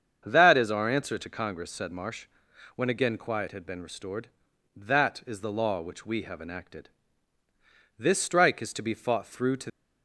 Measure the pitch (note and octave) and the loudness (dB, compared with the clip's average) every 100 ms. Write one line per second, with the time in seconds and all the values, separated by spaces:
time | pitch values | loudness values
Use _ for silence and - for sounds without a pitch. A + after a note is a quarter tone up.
0 | _ _ G#2 C#3 F3 C#3 A2 G#2+ A2 C#3 | _ _ 2 8 8 8 4 2 2 0
1 | - A2 - - G#2+ E2+ F2 - F#2 F2+ | -2 -8 -8 -6 -4 -4 -10 -8 -8 -6
2 | G2 - - _ _ - - - B2 A2+ | -8 -10 -18 _ _ -20 -18 -4 -2 2
3 | B2+ A2 - A2 F#2+ G2 E2+ F2+ E2 - | 0 0 -4 -4 -4 -10 -10 -10 -10 -12
4 | G2 G2+ A#2+ _ _ _ _ G2+ G2+ C#3 | -8 -8 -10 _ _ _ _ -20 2 4
5 | C3 - - G#2 G#2+ G#2 A2 F#2 E2 - | 4 -2 -10 -8 -4 0 0 0 -4 -10
6 | G#2 A2+ F#2 E2+ D#2+ F2+ - D#2 - _ | -6 -6 -4 -12 -10 -10 -12 -18 -18 _
7 | _ _ _ _ _ _ _ _ _ - | _ _ _ _ _ _ _ _ _ -2
8 | B2+ G3 - F3 E3+ - A2+ - A2 G#2 | 2 2 2 6 6 4 -8 -6 -4 -4
9 | - A2+ G2+ - B2+ C3 C3+ _ _ _ | -2 -2 -2 -2 -2 -2 -6 _ _ _